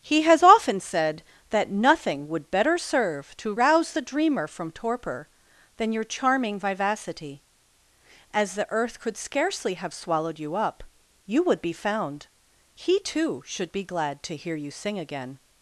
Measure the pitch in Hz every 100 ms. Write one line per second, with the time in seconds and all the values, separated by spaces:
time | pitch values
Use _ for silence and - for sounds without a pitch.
0 | - 302 320 320 359 453 - 196 - 175
1 | 156 160 - - _ 214 - 196 247 320
2 | - 143 147 160 147 185 262 349 - 285
3 | 202 143 - - 220 202 262 320 320 320
4 | 254 285 320 247 151 - 165 - 226 247
5 | 175 127 151 _ _ _ _ - 226 220
6 | 220 - 262 269 226 208 202 190 202 214
7 | - 160 151 139 _ _ _ _ _ _
8 | _ - _ 214 202 196 - 214 240 -
9 | 233 214 - 277 349 - 214 175 180 -
10 | - 160 165 156 151 185 196 - - _
11 | _ _ - 240 359 190 170 160 208 214
12 | 156 147 - _ _ _ _ - - 392
13 | - 302 320 135 - - 175 196 185 180
14 | 147 147 - 151 175 156 143 - 208 208
15 | 151 143 127 135 _ _